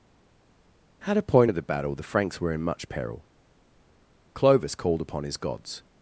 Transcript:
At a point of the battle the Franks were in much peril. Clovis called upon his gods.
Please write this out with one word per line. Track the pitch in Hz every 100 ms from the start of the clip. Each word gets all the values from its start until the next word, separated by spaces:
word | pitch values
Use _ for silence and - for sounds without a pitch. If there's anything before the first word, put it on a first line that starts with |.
| _ _ _ _ _ _ _ _ _ _
At | - 208
a |
point | - 127 117
of | 85
the |
battle | - 71 71 71
the |
Franks | 78 104 98 -
were | 85
in | 80
much | 82 76 -
peril. | - 57 55 - _ _ _ _ _ _ _ _ _ _
Clovis | - 135 135 73
called | - 90 80
upon | 78 78
his | 73 -
gods. | 76 58 - - _ _